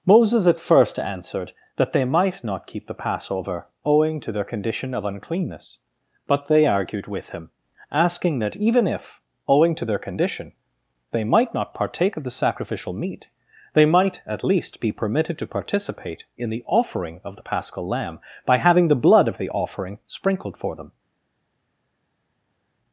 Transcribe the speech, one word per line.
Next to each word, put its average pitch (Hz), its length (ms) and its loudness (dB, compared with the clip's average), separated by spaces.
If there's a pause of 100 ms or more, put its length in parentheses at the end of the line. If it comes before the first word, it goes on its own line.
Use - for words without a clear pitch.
Moses 214 420 6
at 170 120 4
first - 380 4
answered 92 560 -6 (240)
that - 160 0
they 135 120 2
might 175 380 0
not 101 240 -6
keep - 200 -10
the 104 60 -10
Passover 92 720 -6 (180)
owing 156 360 2
to 123 100 -8
their 101 120 -4
condition 117 520 -6
of 101 100 -6
uncleanness, 101 720 -6 (480)
but 143 220 0
they 156 180 6
argued 101 400 0
with 98 240 -8
him, 82 220 -12 (400)
asking 165 480 0
that 107 160 -2
even 220 320 2
if, - 340 -6 (260)
owing 151 280 4
to - 100 -6
their 107 140 -2
condition, - 540 -4 (580)
they 113 120 0
might 185 300 2
not 107 220 -4
partake 175 420 -2
of 151 60 -8
the 127 80 -4
sacrificial 110 600 -2
meat, - 360 -8 (440)
they 156 120 8
might, 180 400 2
at 107 180 -6
least, 170 360 -2
be 107 120 0
permitted 135 460 -2
to 107 100 -6
participate - 760 -4 (120)
in 120 120 -6
the 110 160 -6
offering 95 580 -2
of 101 120 -12
the - 80 -20
paschal 90 440 -4
lamb 98 320 -6 (260)
by 127 120 6
having 170 300 4
the 151 80 4
blood 156 320 6
of 107 100 -4
the 95 140 -4
offering 98 540 -6
sprinkled - 520 -4
for 87 180 -6
them. 76 180 -16 (2000)